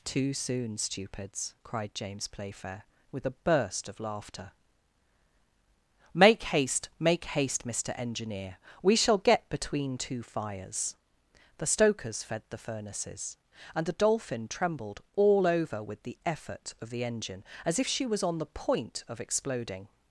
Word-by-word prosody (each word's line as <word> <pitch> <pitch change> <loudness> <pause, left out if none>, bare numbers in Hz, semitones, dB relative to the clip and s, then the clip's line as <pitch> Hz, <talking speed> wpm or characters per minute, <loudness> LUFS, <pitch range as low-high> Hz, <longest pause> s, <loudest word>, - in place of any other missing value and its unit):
"Too 135 0 0
soon, 125 -5 -3
stupids," 100 -2 -4
cried 110 -3 -6
James 100 +2 -5
Playfair, 100 -1 -11 0.3
with 135 -3 -8
a 130 -1 -4
burst 140 - +2
of 100 - -13
laughter. 105 -1 -9 1.6
"Make 200 +5 +10
haste, 140 -7 +1
make 165 +1 +3
haste, 140 -4 0
Mister 115 -2 -1
Engineer! 110 -6 -6 0.2
We 195 +4 +7
shall 220 -1 +6
get 225 +4 +5
between 140 -3 -3
two 125 -1 -4
fires." 100 -4 -4 0.6
The - - -4
stokers 200 - +4
fed 110 -1 -7
the 115 - -9
furnaces, 105 -3 -7 0.4
and 160 0 0
the 180 - -2
Dolphin 210 - +2
trembled 145 - -4
all 200 -1 +7
over 165 -11 +1
with 105 -1 -11
the - - -10
effort - - -5
of 115 - -10
the 120 0 -4
engine 110 -5 -6 0.2
as 165 - +1
if 265 - +2
she 275 +1 +1
was 210 -3 0
on 170 -3 0
the 155 - -7
point - - -2
of - - -9
exploding. 115 -7 -3
125 Hz, 145 wpm, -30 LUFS, 105-165 Hz, 1.6 s, Make